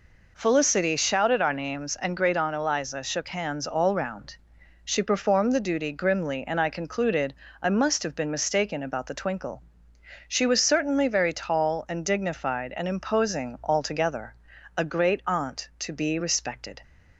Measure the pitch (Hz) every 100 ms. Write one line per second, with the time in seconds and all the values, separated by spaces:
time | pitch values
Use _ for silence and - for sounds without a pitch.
0 | _ - - - 330 262 285 202 170 156
1 | - 196 220 247 160 139 139 139 147 -
2 | 185 175 180 175 156 151 156 147 135 135
3 | 131 175 - 180 160 147 147 156 180 196
4 | 123 104 - - _ - - - - -
5 | 208 196 - 190 220 262 190 165 151 147
6 | 185 190 156 135 - 165 160 175 165 -
7 | 233 165 139 - - - 180 202 285 -
8 | 165 147 151 151 - 202 208 151 139 131
9 | 131 143 190 185 131 92 - _ - _
10 | - - - - 254 247 - 311 285 277
11 | 269 208 175 165 - 160 156 160 - 170
12 | 165 202 190 156 139 127 127 - 180 190
13 | - 220 220 170 123 120 - 156 143 156
14 | 165 131 113 - - - - - 160 170
15 | 175 202 - 175 135 - - _ - 147
16 | 156 160 170 - - - - - - -
17 | -